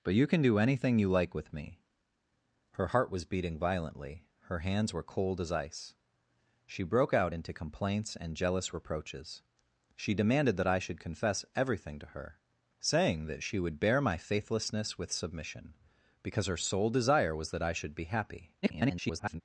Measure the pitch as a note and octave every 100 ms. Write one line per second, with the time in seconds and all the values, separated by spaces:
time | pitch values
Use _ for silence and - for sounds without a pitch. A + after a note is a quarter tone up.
0 | - G2+ D3 F3 C3 G#2 A#2 C3+ C3 A#2
1 | G2 F#2 F2 - - D2+ D2 F2 _ _
2 | _ _ _ _ _ _ _ - F#2 B2
3 | - F#2+ E2 F#2 F2 D#2+ F2 F#2 D#2 -
4 | C#2+ D#2 _ _ - F2 E2+ G2+ A2 E2+
5 | - - F#2+ F#2 E2+ E2 D2 - - _
6 | _ _ _ _ _ _ _ - F2 A2+
7 | D3 B2 F2+ E2 D#2 E2 D#2 - G2+ G#2
8 | G#2+ - E2 D#2 F2+ F#2 F2+ E2 - D#2
9 | - C#2 D2 - _ _ _ _ _ -
10 | - G#2 G#2+ C#3 C#3 F2+ F#2 F#2 - F2
11 | F2 D#2+ A2 G2 - - C3 G2+ - D2+
12 | D2+ D2 C2 - _ _ _ _ - D3+
13 | F3+ E2 D#2 C2+ - G2+ F2 D2+ G2+ C3
14 | C3 D#2+ - G#2 - A2+ - G#2+ G#2+ -
15 | F2 - E2+ E2 - - D#2+ - _ _
16 | _ _ G2+ - G2 E2+ - F#2+ A2 B2+
17 | A#2 D3 F2+ D#2 D#2+ E2+ E2 E2+ D#2+ D#2
18 | D#2+ A2 G#2 - - _ - - C3 F3
19 | - E2 - -